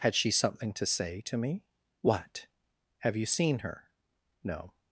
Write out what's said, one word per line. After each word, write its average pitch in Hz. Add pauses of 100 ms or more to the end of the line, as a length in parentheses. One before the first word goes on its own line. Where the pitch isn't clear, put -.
"Had 117
she -
something 104
to -
say 90
to -
me?" 139 (360)
"What! - (540)
Have 107
you 110
seen 151
her?" - (540)
"No." 82 (180)